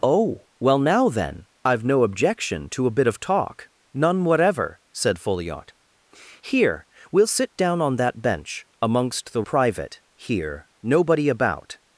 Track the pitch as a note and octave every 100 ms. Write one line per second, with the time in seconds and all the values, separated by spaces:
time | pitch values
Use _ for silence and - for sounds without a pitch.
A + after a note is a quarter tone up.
0 | B2+ F3+ G#3+ - _ _ B2 C#3 C#3 G#3+
1 | B3+ A2 D2+ - - _ C3 A#2+ A#2+ C#3
2 | A2+ G2 D#3 A3+ - E2 C#2 - B2+ A2+
3 | B2 - - F#3+ A#2+ - - _ _ C3+
4 | D#3+ F#3 F3 D#3+ F3+ D#3+ D#2+ - _ -
5 | A2+ F2+ - F#2 E2+ D2 - _ _ _
6 | _ - - - - C4 E3 D#2 _ _
7 | - F#3 A3 - E3+ - F3+ F3 D3 B2+
8 | B2 A#2 A#2 E2+ D2+ - - _ A2+ A#2+
9 | B2+ - - A#2+ G#2 C#3+ B2 F#2 - -
10 | _ _ - G#2 D#2 D2 - _ A2 D3+
11 | E3 D#3+ C#3+ A2+ A#2+ D2+ - - _